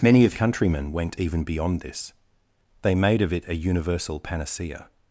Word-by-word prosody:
Many 120 +1 +10
of 115 - +2
countrymen 90 -11 +1
went 85 0 -3
even 85 -2 -1
beyond 85 +2 -2
this: - - -8 0.7
they 95 - +3
made 100 +4 +4
of 95 -4 +1
it 85 +1 -4
a 85 - -3
universal 85 -2 -1
panacea. 80 -1 -6
85 Hz, 165 wpm, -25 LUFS, 80-95 Hz, 0.7 s, Many